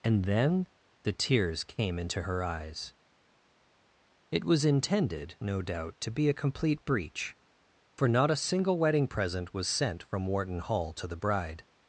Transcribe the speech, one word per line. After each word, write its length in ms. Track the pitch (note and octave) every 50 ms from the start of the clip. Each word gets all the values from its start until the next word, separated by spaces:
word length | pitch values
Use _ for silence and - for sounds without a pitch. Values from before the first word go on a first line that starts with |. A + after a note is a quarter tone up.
| -
And 220 | A2+ A2+ G2+ F2+
then 420 | G2 G2+ A2 B2+ D3 F3+ F#3 F3+ _ _ _ _ _ _ _ -
the 80 | G#2+
tears 520 | G2+ - - - C3+ A#2 F#2+ E2+ D#2+ - -
came 360 | - - - A2+ F#2+ F2 F2
into 240 | F2 F2+ - G2
her 200 | E2+ F#2+ F#2 F2+
eyes. 520 | F2+ F2 E2+ D#2 D#2+ D#2 D#2+ - - - _ _ _ _ _ _ _ _ _ _ _ _ _ _ _ _ _ _ _ _ _ _ _ _ _ _ _ _
It 140 | - - -
was 200 | E3+ E3+ D3+ C#3+
intended, 720 | D3+ C#3+ C#3 - - G3 G#3+ F3 G2+ E2+ D2 C#2+ D2+ - _
no 200 | A2 G2+ G2 F#2+
doubt, 360 | F2+ F#2 F2 E2 D#2+ E2 - _
to 100 | - A2+
be 180 | A2 D3+ D3+ D3
a 60 | C#3
complete 500 | - - C#3 - - - D#3 D3 - _
breach, 520 | - C3+ G#2+ E2 D2 _ - - - - _ _ _ _ _ _ _ _ _ _ _ _
for 120 | - C#3 B2
not 220 | A#2 B2 C3+ D#3
a 60 | D#3
single 420 | C#3+ - - F#3 F#3 F#3+ F#3+ F#3 E3
wedding 300 | E3 D#3 D#3 D3+ C#3 -
present 440 | - G#2+ G2+ F2+ F2 F#2 F2 -
was 160 | - F#2+ F2+ -
sent 340 | - - C#3+ A2+ F2 E2+
from 240 | - _ - G2 F#2
Wharton 340 | F#2+ F#2+ G2 F#2+ F#2 F2+ E2+
Hall 320 | D#2+ - A2+ F#2+ E2 D#2 D#2+
to 140 | - - -
the 80 | E2+
bride. 480 | D#2+ G2+ G#2 G#2 G2 E2+ D#2+ D#2 D#2+ - _ _ _ _